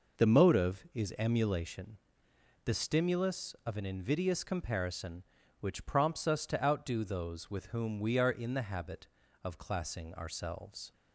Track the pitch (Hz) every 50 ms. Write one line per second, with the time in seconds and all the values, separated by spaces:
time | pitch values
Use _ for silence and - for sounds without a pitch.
0 | _ _ _ - 117 110 113 135 180 185 139 98 90 90 92 - - - _ 123
1 | 104 87 - - 110 113 117 120 113 104 95 85 85 - - - 92 107 110 -
2 | _ _ _ _ _ _ _ _ _ _ _ _ _ - 110 - - - 151 156
3 | 170 180 175 180 185 190 180 - - - - - _ - 101 107 98 95 95 95
4 | 90 104 147 165 185 185 180 - - - 190 180 - 113 117 95 90 90 - -
5 | - 87 85 90 - _ _ _ _ _ _ _ - 98 - - - - - 139
6 | 147 160 165 - - 160 156 151 - - - - 127 143 151 - - - 123 113
7 | 107 95 101 90 85 85 82 82 - - 101 95 - - - 117 117 110 107 101
8 | 104 110 120 127 123 127 - 117 117 117 131 135 117 98 101 90 82 87 87 -
9 | - _ _ _ _ _ _ _ - 92 85 - - - 104 90 80 - - 92
10 | 80 82 90 87 85 80 - - - 82 85 - - 98 - - - - _ _
11 | _ _